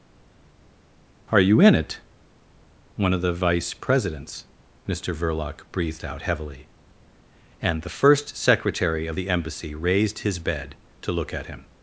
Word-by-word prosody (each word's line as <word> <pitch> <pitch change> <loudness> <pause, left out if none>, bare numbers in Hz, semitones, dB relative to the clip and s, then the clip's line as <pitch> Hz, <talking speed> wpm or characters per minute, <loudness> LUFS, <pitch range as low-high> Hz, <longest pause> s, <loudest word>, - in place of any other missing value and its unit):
"Are 100 - +7
you 100 +4 +6
in - - +10
it?" - - -3 0.9
"One 95 -3 +1
of 90 - 0
the 90 -1 0
Vice 85 -1 0
Presidents," 100 - -2 0.4
Mister - - -3
Verloc 80 -1 -4
breathed 80 -3 -4
out 70 -3 -8
heavily; 75 -4 -5 0.9
and 80 -1 -1
the 90 -1 -9
First 145 +1 +4
Secretary 80 -2 +2
of 80 +2 -5
the 95 +2 -4
Embassy 80 -3 -3
raised 95 +7 +1
his 100 -4 -2
bed 75 -4 -5 0.3
to - - -3
look - - -4
at - - -6
him. - - -13
85 Hz, 140 wpm, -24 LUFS, 80-95 Hz, 0.9 s, in